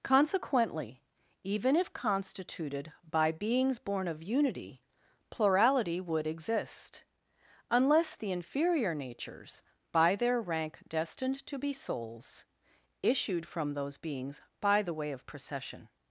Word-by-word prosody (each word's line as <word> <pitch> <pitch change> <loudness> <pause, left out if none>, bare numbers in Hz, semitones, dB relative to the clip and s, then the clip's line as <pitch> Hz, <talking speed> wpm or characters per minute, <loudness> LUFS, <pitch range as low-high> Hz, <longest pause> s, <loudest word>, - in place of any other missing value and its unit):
Consequently, 250 - +2 0.4
even 210 +8 +2
if 355 +2 +1
constituted 180 - -3 0.2
by 155 0 +4
beings 245 +9 +1
born 195 -3 -2
of 160 -1 -5
unity, 270 - 0 0.5
plurality 210 -2 +4
would 160 -3 -1
exist, 165 +8 -4 0.7
unless 295 +7 +5
the 210 -4 -4
inferior 240 - +1
natures, 130 -5 -9 0.3
by 165 +3 +6
their 240 +3 +2
rank 160 -5 -3
destined 260 +13 -2
to 285 - -6
be 285 +1 -2
souls, 115 - -7 0.6
issued 190 -10 +2
from 155 -4 -3
those 140 -1 -4
beings 140 -3 -6 0.2
by 205 0 +5
the 175 -5 -3
way 150 -1 -3
of 135 -3 -9
procession. - - -9
190 Hz, 120 wpm, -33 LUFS, 155-250 Hz, 0.7 s, by